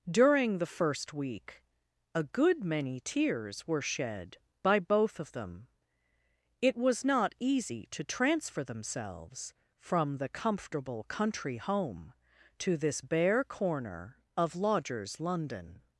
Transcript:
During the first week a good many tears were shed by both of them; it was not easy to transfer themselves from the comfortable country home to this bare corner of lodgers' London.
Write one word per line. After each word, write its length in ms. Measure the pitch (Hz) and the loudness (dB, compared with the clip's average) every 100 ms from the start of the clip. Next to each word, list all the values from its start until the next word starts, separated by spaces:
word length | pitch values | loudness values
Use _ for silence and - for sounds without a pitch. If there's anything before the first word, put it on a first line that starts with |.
| - | 2
During 480 | 180 269 285 240 190 | 6 8 8 4 0
the 80 | |
first 480 | 165 - 165 135 - | -2 0 0 0 -6
week 500 | 151 135 107 - - _ _ _ _ _ | -4 -4 -6 -10 -20 _ _ _ _ _
a 80 | 165 | -4
good 400 | 147 - 330 339 | -2 4 4 4
many 360 | 180 156 135 127 | 0 0 -2 -4
tears 680 | - 285 302 135 104 101 - | -4 0 0 0 -4 -8 -2
were 140 | 156 | -2
shed 560 | - - 123 101 90 - _ _ | 0 -4 -4 -4 -10 -16 _ _
by 160 | 190 208 | 4 4
both 400 | 175 208 220 - | 4 4 4 -2
of 120 | 123 | -8
them; 360 | - 95 87 117 _ _ _ _ _ _ _ _ _ | -6 -8 -10 -16 _ _ _ _ _ _ _ _ _
it 160 | 254 | 2
was 280 | 233 254 240 | 4 0 2
not 320 | 269 269 208 - | 2 2 2 0
easy 480 | 254 277 - 117 - | 0 0 0 -8 -8
to 120 | - | -8
transfer 600 | 151 - 254 320 - - | -6 0 2 2 -2 -6
themselves 880 | 135 113 107 131 104 87 80 - - _ _ _ | -6 -6 -6 -6 -6 -8 -12 -14 -14 _ _ _
from 400 | - 180 147 139 | 0 2 2 -2
the 120 | 135 | -4
comfortable 760 | - 233 202 - 151 135 113 | -2 -2 -2 -4 -6 -4 -8
country 540 | - - 214 - 143 117 | -6 -2 -2 0 -6 -4
home 560 | - 202 156 85 78 - _ _ - _ | 0 0 0 -6 -14 -20 _ _ -20 _
to 180 | - 160 | 0 2
this 240 | 151 - | 0 -2
bare 440 | 135 165 175 226 | -2 2 4 2
corner 760 | 277 - 190 147 113 85 95 - _ - | 0 -2 0 0 -4 -8 -12 -16 _ 0
of 200 | 170 175 | 0 0
lodgers' 640 | 208 202 - 120 98 - | 2 2 0 -6 -6 -6
London. 600 | 165 180 151 107 85 110 _ | -4 -2 -4 -8 -10 -18 _